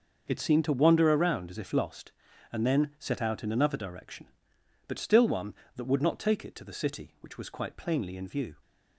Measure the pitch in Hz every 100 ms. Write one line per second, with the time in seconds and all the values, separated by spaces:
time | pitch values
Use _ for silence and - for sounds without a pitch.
0 | _ _ - 135 - 156 156 127 156 165
1 | 160 151 175 120 90 92 98 139 87 -
2 | - _ _ - - 110 120 139 151 _
3 | - 117 113 107 107 113 147 143 98 87
4 | - - - _ _ _ _ _ - -
5 | - 220 226 101 101 - - - 123 131
6 | 147 - 208 214 - - 101 - 143 -
7 | 73 _ - - 113 - 104 - - 160
8 | 90 92 92 139 104 73 _ _ _